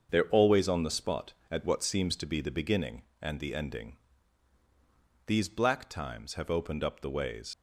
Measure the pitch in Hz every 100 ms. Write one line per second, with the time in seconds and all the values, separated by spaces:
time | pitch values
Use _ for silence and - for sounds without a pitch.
0 | _ 85 - 110 104 101 92 87 80 -
1 | - 71 - _ _ 82 85 80 - 101
2 | 90 - 78 78 71 69 78 101 69 58
3 | _ _ 78 73 71 67 73 58 57 -
4 | _ _ _ _ _ _ _ _ _ _
5 | _ _ - 107 95 - 120 135 - -
6 | 69 57 62 - 78 85 82 76 76 -
7 | 71 69 67 57 57 -